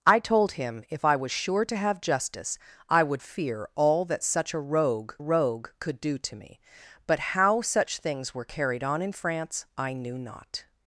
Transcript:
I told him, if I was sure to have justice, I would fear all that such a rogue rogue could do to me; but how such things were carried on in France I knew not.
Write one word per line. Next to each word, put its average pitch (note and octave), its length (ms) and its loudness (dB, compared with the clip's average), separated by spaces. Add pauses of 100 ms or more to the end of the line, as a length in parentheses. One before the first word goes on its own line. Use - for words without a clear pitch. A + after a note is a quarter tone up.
I G#3 140 8
told G#3+ 340 4
him, A#2 360 -8
if D3+ 160 -4
I D3+ 100 8
was C3 160 -4
sure G3 340 -2
to A#3 100 -6
have G3+ 260 -2
justice, - 560 -2 (320)
I E3 140 6
would C#3+ 180 0
fear A#2+ 560 -6
all D3+ 300 4
that E3+ 180 -2
such - 300 -2
a E3 60 -2
rogue C#3 580 0
rogue C#3+ 520 0 (100)
could C#3+ 200 -6
do D3+ 200 -2
to - 160 -10
me; - 240 -18 (480)
but D#3 120 2
how G3 420 4
such - 380 0
things C3+ 360 -6
were B2 100 -6
carried C3 380 -2
on C#3+ 180 -2
in G3 120 -4
France E3 520 -6 (120)
I C3 160 -4
knew B2+ 260 -6
not. - 460 -12 (220)